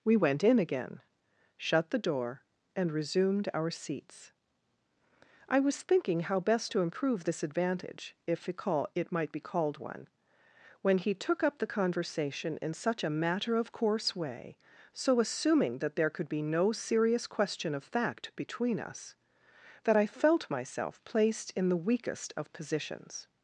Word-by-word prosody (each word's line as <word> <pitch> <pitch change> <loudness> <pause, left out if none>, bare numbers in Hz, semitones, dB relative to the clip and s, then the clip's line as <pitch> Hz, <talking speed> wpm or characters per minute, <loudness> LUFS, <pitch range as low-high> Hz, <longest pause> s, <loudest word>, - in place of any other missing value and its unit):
We 225 -1 +6
went 145 -7 +3
in 240 +4 +8
again, 150 - -2 0.6
shut 160 0 +2
the 265 - +1
door, 135 - -2 0.3
and 185 -4 0
resumed 185 +6 +1
our 160 +1 -1
seats. 165 - -9 1.2
I 265 - +5
was 280 +1 +1
thinking 355 - +3
how 190 +3 0
best 220 +5 +1
to 205 - +2
improve 185 +3 -1
this 170 0 -2
advantage, 180 +3 -3
if 170 +2 -2
it 175 -1 -2
might 160 -3 -1
be 155 - -6
called 155 -3 -2
one, - - -11 0.8
when 195 -1 +5
he 200 +2 0
took 335 - -1
up 290 -1 +2
the 220 - -1
conversation 170 -6 -2
in 155 +2 -4
such 230 +2 -1
a 165 - 0
matter 175 +9 0
of 230 0 -1
course 220 -1 +1
way, - - -8 0.4
so 260 -2 +2
assuming 235 - +3
that 150 +1 -3
there 155 -2 +3
could 175 -5 -6
be 150 -1 -2
no 165 +7 +3
serious 225 +2 +2
question 185 -7 -1
of 140 - -6
fact 235 - -3
between 240 -1 -2
us, - - -10 0.7
that 220 -1 +6
I 210 0 +6
felt 305 +10 +3
myself - - -5
placed 220 -1 +1
in 185 -2 +1
the 180 - +3
weakest 235 +9 -2
of 150 0 -7
positions. 155 -1 -6
185 Hz, 160 wpm, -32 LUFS, 160-225 Hz, 1.2 s, in